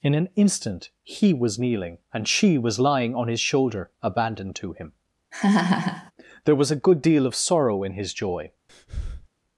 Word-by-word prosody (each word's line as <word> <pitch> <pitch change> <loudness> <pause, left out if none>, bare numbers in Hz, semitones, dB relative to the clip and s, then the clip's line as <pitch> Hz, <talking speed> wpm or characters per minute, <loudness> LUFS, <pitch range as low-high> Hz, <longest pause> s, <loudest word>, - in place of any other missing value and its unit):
In 145 -1 +2
an 170 +5 -1
instant 180 - 0
he 205 -4 +2
was 120 -7 -2
kneeling, 100 -9 -4
and 110 -2 -6
she 200 -8 +4
was 120 -3 -2
lying 130 -3 +2
on 125 -1 -3
his 115 0 -3
shoulder, 120 - 0
abandoned 110 -5 -4
to - - -10
him. - - -17 1.5
There 150 -1 +6
was 145 +2 +2
a - - +1
good 165 +2 +3
deal 155 -5 +4
of 120 - -4
sorrow 130 - +1
in 95 -1 -6
his 95 -3 -7
joy. 90 -4 -6
120 Hz, 165 wpm, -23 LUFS, 105-150 Hz, 1.5 s, There